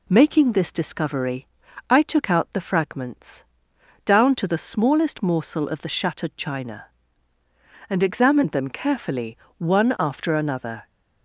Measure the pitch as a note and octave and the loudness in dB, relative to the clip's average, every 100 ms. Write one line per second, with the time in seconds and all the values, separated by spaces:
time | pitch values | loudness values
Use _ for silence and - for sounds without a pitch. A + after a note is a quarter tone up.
0 | _ F#3 D4+ D#4 C4+ G3+ F3 - D#3+ - | _ 6 6 4 4 2 0 -4 -6 -4
1 | D3+ C#3 B2+ B2+ _ _ _ - _ A#3+ | -4 -2 -4 -6 _ _ _ -20 _ 2
2 | - D#4 - E3+ - G3 - F3 D3+ C#3 | 4 0 2 0 0 -8 -2 -2 -2 -6
3 | B2 - - - _ _ _ _ _ _ | -10 -10 -20 -20 _ _ _ _ _ _
4 | - G3+ B3+ C4 F3 E3+ - - A#3+ D#4 | 4 6 6 2 -2 -4 -4 0 2 2
5 | D#4+ - F3+ E3 - D#3+ D3 D#3 D#3+ - | 0 -2 0 0 -2 -4 -4 -4 -6 -4
6 | - - D#3+ - E3 C#3 B2 G2+ - _ | -4 -4 -8 -6 -8 -8 -8 -14 -18 _
7 | _ _ _ _ _ _ _ - - F#3 | _ _ _ _ _ _ _ -20 -6 0
8 | F#3+ - B3+ D4 A#3 C#3+ C3 - C#4+ C#4+ | 0 2 4 4 2 -2 -4 -4 -4 -4
9 | - C3 A#2 A#2 _ _ E3 F#3+ A#3 - | -4 -4 -6 -12 _ _ 0 2 2 0
10 | D3 - - D#3 D3+ C3 A#2 A2+ - _ | -4 -4 -2 -2 -2 -4 -6 -10 -16 _
11 | _ _ | _ _